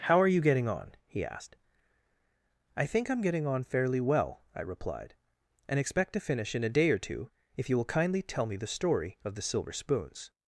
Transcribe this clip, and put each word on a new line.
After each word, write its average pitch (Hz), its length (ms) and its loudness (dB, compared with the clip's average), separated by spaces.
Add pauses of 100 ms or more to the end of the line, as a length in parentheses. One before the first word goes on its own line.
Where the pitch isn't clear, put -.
'How 170 140 6
are 190 80 6
you 185 140 4
getting 131 260 4
on?' 87 280 -6 (100)
he - 180 -4
asked. - 340 -10 (1160)
'I 143 120 0
think 233 240 0
I'm 247 100 0
getting 170 240 2
on 131 180 0
fairly 127 380 2
well,' 123 400 2 (140)
I 87 60 -6
replied, 85 520 -8 (540)
'and 135 120 0
expect - 340 -2
to 214 60 -2
finish 123 360 -4
in 117 80 0
a 113 60 0
day 151 200 4
or 117 80 4
two, - 320 -6 (260)
if - 140 -4
you 127 80 4
will 120 80 0
kindly 185 380 0
tell 117 240 -4
me 107 80 -4
the 101 100 -6
story 101 580 -2
of 101 120 -4
the 104 80 -8
silver - 280 -2
spoons.' - 600 -4 (240)